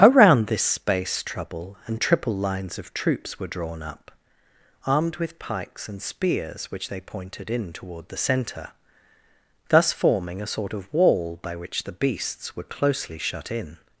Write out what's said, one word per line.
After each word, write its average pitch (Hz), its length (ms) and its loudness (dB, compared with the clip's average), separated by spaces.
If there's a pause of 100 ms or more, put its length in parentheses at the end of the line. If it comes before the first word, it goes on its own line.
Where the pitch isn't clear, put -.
Around 196 440 10
this - 160 0
space - 580 -2
trouble 87 640 -8
and 113 160 -4
triple 123 340 2
lines 95 440 -2
of - 120 -14
troops - 480 -4
were 95 60 -4
drawn 82 380 -6
up, - 260 -10 (800)
armed 156 300 0
with 165 200 -6
pikes - 500 -6
and 101 140 -8
spears, 104 720 -4
which - 180 -8
they 98 100 -6
pointed 92 520 -10
in 113 200 -2
toward 85 360 -12
the - 100 -10
centre, 127 520 -2 (1000)
thus 165 240 6
forming 95 480 0
a 104 60 -6
sort - 260 -4
of 98 180 -8
wall 98 520 2
by 87 120 -6
which 85 280 -8
the 87 80 -8
beasts - 640 -4
were 87 80 -8
closely - 560 -2
shut - 320 -6
in. 87 260 -6 (240)